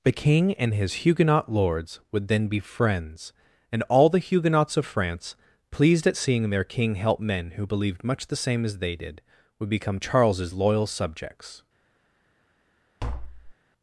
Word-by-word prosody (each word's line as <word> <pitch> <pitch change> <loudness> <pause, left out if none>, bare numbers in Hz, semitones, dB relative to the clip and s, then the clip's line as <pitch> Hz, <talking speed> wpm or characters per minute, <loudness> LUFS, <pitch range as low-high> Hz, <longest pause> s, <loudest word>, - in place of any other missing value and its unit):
The 130 - +5
king 160 +9 +3
and 120 -3 -1
his 95 - -3
Huguenot 155 -5 +4
lords 85 -6 -1
would 105 -2 -3
then 110 0 +1
be 105 0 -2
friends, 95 -6 -3 0.4
and 115 0 -2
all 135 +7 +7
the 190 - +3
Huguenots 165 -4 +2
of 155 - +1
France, 90 -8 -5 0.3
pleased 160 +4 +4
at 185 - +2
seeing 115 -5 0
their 100 -1 0
king 115 0 -2
help 110 +2 -1
men 95 -6 -4
who 100 +2 -7
believed 100 -1 -4
much 130 +3 -4
the 145 - -4
same 120 -4 -1
as 105 -3 -5
they 90 -2 -4
did, - - -14 0.4
would 110 - -6
become 105 -2 -3
Charles's 95 -8 +1
loyal 105 +3 +1
subjects. 85 -5 -9
110 Hz, 155 wpm, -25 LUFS, 95-135 Hz, 0.4 s, all